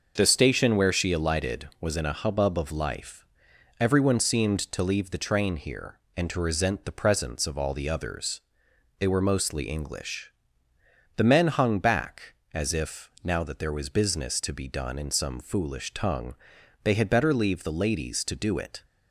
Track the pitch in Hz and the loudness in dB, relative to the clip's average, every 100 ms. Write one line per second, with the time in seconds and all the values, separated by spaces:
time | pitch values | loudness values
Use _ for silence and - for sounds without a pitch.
0 | _ - 101 - 131 127 127 104 95 - | _ 2 2 6 4 6 4 4 4 2
1 | 95 82 78 80 67 58 - _ 82 80 | 0 2 2 0 -2 -6 -10 _ -4 -2
2 | 78 73 110 101 101 87 76 78 73 58 | -4 -2 -2 2 2 2 -4 -4 -4 -4
3 | - - _ _ _ _ _ _ 120 143 | -12 -20 _ _ _ _ _ _ 4 4
4 | 139 120 - 117 107 101 - - 92 98 | 4 2 2 2 2 0 -2 -2 0 0
5 | 98 87 - 104 101 87 76 53 50 _ | -2 -8 -2 0 0 -4 -8 -10 -12 _
6 | _ - 87 92 85 80 92 98 - - | _ -6 -4 -2 -2 0 0 -2 -6 0
7 | 107 104 65 58 - 71 69 69 71 80 | 2 2 -2 -4 -6 -2 -4 -2 -2 -4
8 | 65 50 - - _ _ _ _ _ _ | -4 -8 -8 -10 _ _ _ _ _ _
9 | 98 95 98 98 - 76 60 78 73 50 | 0 2 2 2 0 -4 -4 -4 -6 -8
10 | - - - _ _ _ _ _ _ _ | -10 -10 -12 _ _ _ _ _ _ _
11 | _ - 113 147 170 147 123 101 117 95 | _ 2 6 6 6 4 2 4 2 2
12 | - - - _ _ 80 71 80 76 - | -4 -14 -20 _ _ -4 -2 -2 -4 -8
13 | - - 92 85 76 71 78 76 71 107 | -18 -10 -2 -2 -2 -4 -4 -4 -2 0
14 | 104 87 62 - - 71 65 69 64 67 | 2 0 -4 -4 -4 -6 -6 -6 -4 -6
15 | 71 - 73 64 - 104 76 65 - - | -4 -2 -2 -6 -4 -2 -2 -6 -8 -4
16 | 101 69 60 - - - - _ 110 104 | -2 -2 -6 -14 -20 -20 -20 _ 0 2
17 | 104 117 156 135 104 90 - 80 104 98 | 4 4 4 2 2 0 -4 -2 0 0
18 | 62 - - - 107 82 - - _ _ | -4 -6 -6 -2 -2 -2 -4 -16 _ _
19 | _ | _